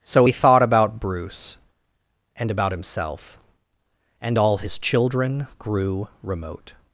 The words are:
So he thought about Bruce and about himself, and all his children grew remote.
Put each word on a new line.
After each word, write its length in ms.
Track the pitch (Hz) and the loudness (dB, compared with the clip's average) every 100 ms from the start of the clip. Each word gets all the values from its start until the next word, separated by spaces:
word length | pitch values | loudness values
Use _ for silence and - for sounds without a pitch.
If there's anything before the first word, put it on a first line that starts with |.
So 220 | - 135 | 2 4
he 80 | 127 | 4
thought 320 | - 139 127 | 4 6 6
about 360 | 120 113 110 110 | 6 4 2 -2
Bruce 580 | 101 92 87 - - - _ _ _ _ _ _ _ | -6 -6 -8 -10 -10 -12 _ _ _ _ _ _ _
and 140 | - 113 | -8 -4
about 220 | 101 98 | -2 -2
himself, 680 | 90 - - 78 73 - - _ _ _ _ _ _ _ _ | -2 -4 -4 -6 -8 -14 -20 _ _ _ _ _ _ _ _
and 180 | 120 113 | -2 0
all 200 | 107 101 | 2 0
his 200 | 98 - | -4 -6
children 680 | - 123 127 127 127 139 139 _ | 0 0 0 0 -2 -4 -8 _
grew 520 | 110 104 98 95 104 _ | -4 -2 -2 -4 -8 _
remote. 540 | 92 90 80 80 - - _ | -8 -8 -8 -14 -18 -20 _